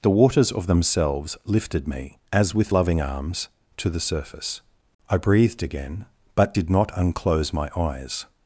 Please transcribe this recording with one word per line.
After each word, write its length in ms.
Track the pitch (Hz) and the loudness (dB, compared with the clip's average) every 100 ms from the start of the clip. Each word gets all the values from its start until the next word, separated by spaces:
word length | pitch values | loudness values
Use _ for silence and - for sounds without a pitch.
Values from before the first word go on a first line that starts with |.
The 60 | 104 | 4
waters 420 | 98 127 147 123 | 6 6 6 2
of 140 | - | 0
themselves 720 | 87 87 82 - 76 71 78 - | 2 2 2 0 0 -2 -8 -12
lifted 420 | - 107 - 82 69 | -2 -2 0 -6 -4
me, 300 | 65 67 _ _ | -8 -10 _ _
as 220 | 98 98 | 0 2
with 180 | 107 104 | 0 2
loving 300 | 95 90 82 | 2 2 0
arms, 480 | 69 67 76 90 - _ _ - | -2 -6 -6 -8 -12 _ _ -6
to 120 | 98 | -4
the 100 | 82 | -4
surface. 640 | - 80 - - - - _ _ _ _ _ | -4 -6 -8 -12 -12 -12 _ _ _ _ _
I 80 | 92 | 0
breathed 440 | 101 104 113 - | 4 4 4 0
again, 440 | 80 76 69 85 - _ _ - | -6 -6 -8 -10 -12 _ _ 0
but 180 | - | 2
did 160 | 104 85 | 0 2
not 220 | 95 107 | 2 2
unclose 560 | 92 90 - 92 80 76 | 0 -2 0 0 0 0
my 200 | 78 73 | -4 -4
eyes. 520 | - 80 65 65 - - _ | -4 -4 -4 -10 -12 -14 _